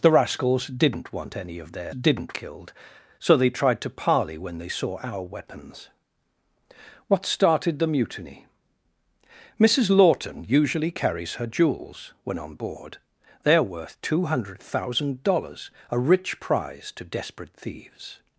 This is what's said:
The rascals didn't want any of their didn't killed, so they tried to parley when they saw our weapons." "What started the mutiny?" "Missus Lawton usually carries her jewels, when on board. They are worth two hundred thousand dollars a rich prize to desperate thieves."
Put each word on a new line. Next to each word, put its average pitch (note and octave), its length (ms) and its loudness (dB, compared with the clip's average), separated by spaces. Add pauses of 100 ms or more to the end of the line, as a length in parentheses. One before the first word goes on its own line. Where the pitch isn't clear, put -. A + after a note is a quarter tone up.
The E3 100 8
rascals B2+ 560 2
didn't C3 460 0
want D#2+ 240 -8
any F2 220 -8
of D#2+ 140 -14
their E2+ 200 -8
didn't B2 460 -2
killed, E2+ 400 -12 (480)
so D#3+ 160 6
they B2+ 140 4
tried B2 320 2
to A#2+ 80 -6
parley G#2 460 0
when E2+ 220 -8
they E2+ 100 -8
saw F#2+ 300 -6
our G#2 240 -8
weapons." F2+ 640 -14 (1200)
"What F#3 180 2
started D#3+ 540 2
the D#3+ 80 2
mutiny?" A2 600 -2 (1080)
"Missus G#3+ 340 4
Lawton D#3 580 4
usually D3+ 420 2
carries F2 440 -4
her A#2+ 120 -6
jewels, A2+ 680 -2 (120)
when F2 160 -4
on D#2 140 -10
board. D#2+ 420 -10 (480)
They D3+ 100 6
are C3 140 2
worth E2+ 320 -10
two E3+ 240 -2
hundred G#2+ 340 -4
thousand B2+ 640 -4
dollars F#2+ 480 -2 (220)
a B2 60 0
rich F3 420 0
prize C#2+ 500 -4
to - 140 -14
desperate F2+ 500 -10
thieves." - 640 -14 (200)